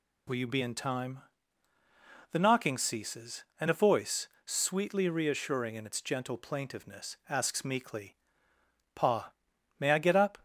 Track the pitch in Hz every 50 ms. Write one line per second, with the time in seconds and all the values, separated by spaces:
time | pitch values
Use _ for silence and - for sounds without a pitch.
0 | _ _ _ _ _ - 131 123 127 120 131 135 127 120 117 - - 135 127 127
1 | 127 127 135 135 - _ _ _ _ _ _ _ _ _ _ _ _ _ _ _
2 | - - - - - _ - 165 185 214 233 233 - 156 131 123 - - - 110
3 | 104 - - 117 113 120 - - - _ _ _ 160 165 160 - 214 208 175 113
4 | 104 - - - - - _ _ _ - - - - - 185 190 202 202 - 196
5 | 190 175 165 165 160 151 135 - - - 143 127 120 113 110 110 107 104 - -
6 | - - 147 131 127 - 123 117 - - 151 139 139 131 - 104 - 104 101 101
7 | - - - _ _ - 147 135 120 - - - - 135 131 127 - - - 110
8 | 101 95 _ _ _ _ _ _ _ _ _ _ _ _ _ _ _ _ _ -
9 | - 131 117 107 - - _ _ _ _ _ _ _ _ _ _ 147 143 147 156
10 | 156 175 175 190 202 196 - -